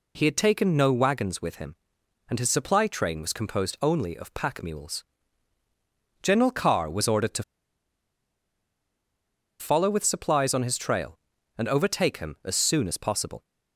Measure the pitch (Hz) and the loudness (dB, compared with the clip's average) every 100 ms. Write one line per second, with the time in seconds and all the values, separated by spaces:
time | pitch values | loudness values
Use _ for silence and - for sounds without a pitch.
0 | _ - 151 - 214 214 196 151 135 123 | _ 0 0 2 2 2 2 4 4 4
1 | 131 143 101 - 85 - 73 - _ _ | 2 2 -4 -4 -8 -8 -12 -12 _ _
2 | _ _ _ 120 123 147 - 196 220 - | _ _ _ -2 0 0 2 2 2 -2
3 | 92 80 80 - 107 104 95 - 147 170 | -2 -2 -6 -6 -4 -2 -4 0 0 0
4 | 90 - - - 147 - 85 78 73 - | -2 -6 -12 -6 -6 -4 -10 -10 -10 -10
5 | _ _ _ _ _ _ _ _ _ _ | _ _ _ _ _ _ _ _ _ _
6 | _ _ - 202 254 - 165 104 80 90 | _ _ 2 4 2 2 2 2 0 -2
7 | 110 107 107 - - _ _ _ _ _ | 2 2 0 -4 -10 _ _ _ _ _
8 | _ _ _ _ _ _ _ _ _ _ | _ _ _ _ _ _ _ _ _ _
9 | _ _ _ _ _ _ - 151 196 208 | _ _ _ _ _ _ 0 2 4 2
10 | - 190 - 147 135 131 120 120 - 107 | 0 -2 2 2 4 2 0 -2 0 -2
11 | 73 - _ _ _ - 107 139 190 - | -2 -12 _ _ _ -4 0 2 0 0
12 | 180 - 78 71 - - - 160 95 - | 0 -2 -10 -8 -4 -2 2 2 0 -2
13 | - 101 - - _ _ _ | -2 -2 -6 -10 _ _ _